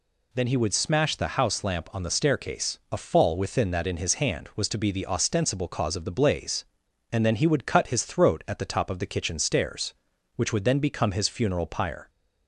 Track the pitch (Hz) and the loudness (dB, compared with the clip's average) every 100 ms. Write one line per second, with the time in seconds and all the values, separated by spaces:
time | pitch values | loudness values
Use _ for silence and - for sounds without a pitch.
0 | _ _ _ 123 123 131 110 - - 156 | _ _ _ -2 0 2 2 0 2 2
1 | 156 - 85 - 117 - 101 87 - 95 | 2 0 -2 0 0 0 -2 -2 -4 -6
2 | 85 - 147 120 - 65 - - _ 127 | -2 0 2 0 -4 -4 -6 -6 _ -8
3 | - 175 95 85 98 - 101 87 85 85 | 2 4 4 2 0 0 0 0 -2 -2
4 | 92 - 139 76 - - 101 113 107 95 | -2 0 -2 -2 -8 -6 -4 0 0 0
5 | 90 90 - 170 160 95 87 - 80 90 | -2 -2 0 0 0 -2 -6 -2 -2 -2
6 | 87 92 143 76 - - - _ _ _ | -4 2 2 2 -4 -8 -8 _ _ _
7 | _ 117 110 113 160 151 - 180 - 120 | _ 2 2 4 4 2 4 2 4 -4
8 | - - 165 80 - 101 95 - 87 92 | -2 4 4 4 -6 -6 -2 -2 -2 -4
9 | 95 101 - 80 - 147 85 - - _ | -4 -4 -4 -4 0 0 0 -4 -10 _
10 | _ _ _ - 117 107 98 139 143 - | _ _ _ -4 0 2 2 2 0 0
11 | 110 95 - - 110 87 85 - 90 - | 0 2 -2 0 0 0 -2 -2 -4 -4
12 | - _ _ _ | -16 _ _ _